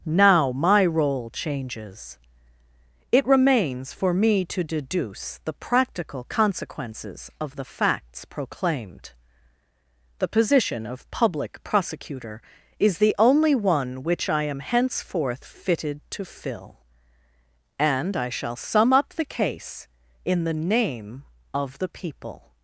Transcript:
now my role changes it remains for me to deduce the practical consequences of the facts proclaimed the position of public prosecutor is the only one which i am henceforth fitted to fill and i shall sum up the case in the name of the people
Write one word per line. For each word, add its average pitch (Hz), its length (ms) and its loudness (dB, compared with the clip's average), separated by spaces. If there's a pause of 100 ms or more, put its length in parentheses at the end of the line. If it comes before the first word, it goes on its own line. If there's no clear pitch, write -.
now 165 460 6
my 175 320 4
role 143 460 0
changes 123 880 -8 (920)
it 262 160 4
remains 240 680 2
for 180 220 0
me 202 300 2
to - 180 -4
deduce 151 840 -4
the - 80 -4
practical - 720 -2
consequences - 1040 -4 (100)
of 147 160 -6
the 139 100 -6
facts - 600 -2
proclaimed 135 840 -6 (1040)
the 190 100 0
position 220 600 2
of 123 240 -10
public 156 520 -2
prosecutor 135 760 -4 (380)
is 196 180 4
the 214 220 4
only 294 340 6
one 147 480 0
which 170 260 -2
i 151 160 0
am 143 180 -4
henceforth 170 840 -2
fitted 151 580 -4 (100)
to 196 140 -8
fill - 540 -10 (1000)
and 151 400 0
i 127 120 -2
shall 120 260 -6
sum 226 380 2
up 269 160 4
the - 160 -4
case - 640 -6 (380)
in 175 200 0
the 165 80 -2
name 156 720 -2 (280)
of 139 260 -4
the 180 100 -2
people - 600 -10 (140)